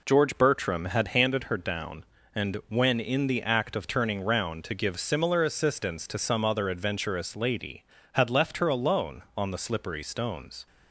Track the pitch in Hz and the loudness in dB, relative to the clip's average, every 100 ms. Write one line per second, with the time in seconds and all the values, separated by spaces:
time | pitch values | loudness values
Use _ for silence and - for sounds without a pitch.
0 | - 139 147 - 131 139 - 85 87 113 | 6 4 4 6 4 4 0 -2 0 0
1 | 104 123 127 131 - 104 98 82 78 78 | 2 4 4 0 -2 -4 -2 -4 -6 -10
2 | - _ _ 107 101 98 - 110 127 117 | -16 _ _ -2 -2 -2 -2 2 4 2
3 | 117 131 135 123 107 113 107 110 - 131 | 0 -2 0 0 2 2 2 -4 -2 -2
4 | 117 101 95 113 90 80 - 101 104 90 | 0 0 2 2 0 -4 -8 -2 -2 -2
5 | - 147 170 175 156 - 151 - 95 80 | -2 0 2 2 0 0 -2 0 -6 -6
6 | - 110 - 113 110 107 98 90 104 101 | -8 -6 0 2 2 0 -2 -2 -2 -2
7 | - 90 82 101 120 117 78 60 _ - | -2 -4 -4 -4 -4 -4 -8 -14 _ -20
8 | _ - 120 127 160 - 170 131 135 185 | _ 2 4 4 2 0 0 2 2 0
9 | 82 64 - - 98 90 - 113 98 78 | 0 -8 -10 -4 -2 -2 -2 -4 -2 -6
10 | 73 - 117 80 65 - - _ _ | -6 -4 -4 -6 -10 -18 -20 _ _